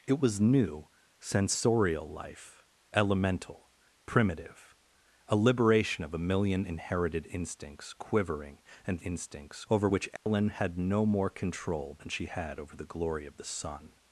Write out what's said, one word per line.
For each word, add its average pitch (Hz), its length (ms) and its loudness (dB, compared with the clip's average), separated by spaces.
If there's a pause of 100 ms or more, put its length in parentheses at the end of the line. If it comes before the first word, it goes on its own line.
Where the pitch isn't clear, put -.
It 135 120 4
was 107 220 2
new, 104 460 4 (320)
sensorial 98 880 2
life, - 560 -16 (260)
elemental, 95 760 0 (380)
primitive, - 680 0 (520)
a - 80 2
liberation 110 680 4
of 78 120 -6
a 82 60 -4
million 95 440 2
inherited 85 600 -2
instincts, 78 680 -10
quivering 76 720 -4 (240)
and 92 120 -2
instincts, - 720 -10
over 104 180 4
which 98 280 2
Ellen 104 380 0
had 90 280 -4
no 98 260 0
more 98 240 2
control 76 680 -6
than - 100 -16
she - 180 -8
had 78 340 -8
over 73 160 -16
the - 80 -12
glory 80 420 -4
of 71 80 -18
the - 100 -16
sun. - 500 -10 (160)